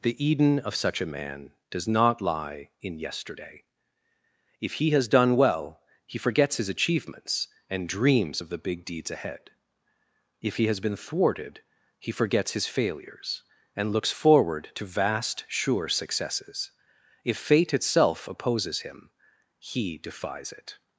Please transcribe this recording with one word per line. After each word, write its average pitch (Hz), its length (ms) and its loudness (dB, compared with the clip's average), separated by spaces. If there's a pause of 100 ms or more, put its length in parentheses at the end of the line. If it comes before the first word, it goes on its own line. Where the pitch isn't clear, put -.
The 120 220 0
Eden 147 340 4
of 107 160 -2
such - 260 0
a 85 120 -2
man 71 400 -8 (180)
does 90 180 -4
not 113 360 4
lie 76 460 -2 (120)
in 87 160 -8
yesterday. 78 680 -12 (920)
If 107 140 -4
he 160 160 2
has 139 180 4
done 123 280 8
well, 82 440 2 (280)
he - 100 -10
forgets 127 400 2
his 98 120 -2
achievements - 800 -4 (200)
and 92 200 -4
dreams 98 520 2
of 85 80 -10
the 87 80 -6
big 90 300 -6
deeds 82 240 -8
ahead. 80 400 -10 (920)
If 107 160 -6
he 110 120 2
has 104 120 -2
been 104 160 -2
thwarted, 117 640 -2 (380)
he - 140 -8
forgets 104 400 0
his - 140 -4
failures - 760 -6 (340)
and 104 160 -2
looks 107 180 0
forward 95 680 4
to 107 100 -8
vast, 104 640 -2
sure 98 420 -2
successes. - 800 -6 (560)
If 117 100 0
fate 156 380 4
itself 131 520 2
opposes 110 540 -2
him, 69 300 -14 (480)
he 92 400 -6
defies 71 520 -10
it. - 280 -18 (200)